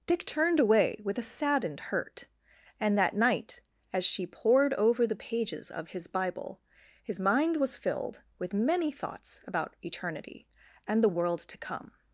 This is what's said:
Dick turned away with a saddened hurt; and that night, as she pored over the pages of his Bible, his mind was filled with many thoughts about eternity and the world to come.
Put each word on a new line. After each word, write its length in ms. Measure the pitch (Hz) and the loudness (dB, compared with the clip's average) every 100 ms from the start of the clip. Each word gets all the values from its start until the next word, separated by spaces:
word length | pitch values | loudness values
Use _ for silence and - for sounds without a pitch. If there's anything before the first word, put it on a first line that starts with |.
Dick 200 | - 339 | 0 0
turned 340 | - 302 330 330 | 0 0 4 4
away 400 | 214 220 139 - | 6 6 4 0
with 140 | 202 202 | -4 -4
a 60 | |
saddened 560 | 233 - 294 285 202 143 | -4 -2 0 0 0 -6
hurt; 480 | - 175 - - - _ _ _ - _ | -4 -4 -4 -12 -18 _ _ _ -20 _
and 180 | 214 202 | 2 4
that 180 | 185 | 2
night, 460 | 202 240 196 - - _ _ _ | 2 2 2 -4 -14 _ _ _
as 100 | 185 | -2
she 220 | 180 - | 0 -2
pored 480 | 180 - 220 262 277 | -6 -2 4 4 4
over 320 | 269 220 240 | 4 2 4
the 100 | 233 | 0
pages 540 | 214 - 233 220 - - | -2 -4 -2 -2 -4 -8
of 200 | - 160 | -8 -6
his 180 | 180 160 | -8 -4
Bible, 520 | 185 185 - - 196 _ _ - _ | -2 -2 -4 -10 -12 _ _ -20 _
his 180 | - 196 | -8 0
mind 380 | 190 240 320 320 | 2 2 2 2
was 180 | 269 - | 0 0
filled 460 | - - - - _ _ | -2 -2 -6 -8 _ _
with 160 | 180 | -4
many 380 | 202 247 359 311 | 0 2 0 -2
thoughts 480 | - - - - - - | -4 -10 -8 -10 -10 -6
about 300 | 180 156 _ | -4 -4 _
eternity 680 | 175 - 180 151 - - _ _ _ _ - | -12 -6 -6 -6 -12 -18 _ _ _ _ 0
and 160 | 220 | 4
the 40 | 214 | 4
world 320 | 170 175 170 | 4 0 0
to 180 | - - | -6 -12
come. 340 | - 165 - _ _ | -8 -8 -10 _ _